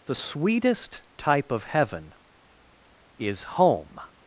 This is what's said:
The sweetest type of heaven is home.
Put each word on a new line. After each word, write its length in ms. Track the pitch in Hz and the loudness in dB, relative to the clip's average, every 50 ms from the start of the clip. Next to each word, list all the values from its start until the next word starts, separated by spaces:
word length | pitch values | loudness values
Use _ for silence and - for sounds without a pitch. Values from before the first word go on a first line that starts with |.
| _ | _
The 100 | - 131 | -6 -6
sweetest 880 | - - - - 147 156 202 226 240 - 254 233 - - - - - - _ _ - | -4 -6 -8 -4 -2 0 2 2 2 2 2 0 0 -4 -14 -16 -20 -20 _ _ -4
type 340 | - 151 143 143 135 - | 2 2 2 2 2 0
of 120 | 123 110 - | -4 -4 -4
heaven 500 | - - 156 143 104 - 82 78 78 - _ _ _ _ _ _ _ _ _ _ _ _ _ _ _ _ _ _ _ _ | 0 2 2 2 2 -2 -12 -12 -16 -20 _ _ _ _ _ _ _ _ _ _ _ _ _ _ _ _ _ _ _ _
is 260 | - 113 104 101 - - | -6 -4 -4 -4 -4 -10
home. 560 | - - - 185 170 120 80 76 - - - - - _ _ _ | -8 2 4 6 6 6 2 -4 -12 -16 -18 -18 -18 _ _ _